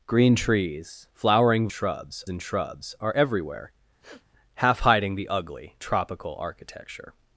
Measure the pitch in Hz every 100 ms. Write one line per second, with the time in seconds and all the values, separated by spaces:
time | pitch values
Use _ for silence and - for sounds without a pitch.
0 | - 113 123 117 - 107 90 73 82 -
1 | _ _ 110 110 120 113 110 - 98 76
2 | 71 - - 90 - 98 71 71 - -
3 | 110 131 143 104 73 73 - _ _ _
4 | - - _ _ _ - 127 120 123 107
5 | 101 98 - 98 85 65 76 _ - 104
6 | 90 90 85 73 87 - - - - -
7 | - _ _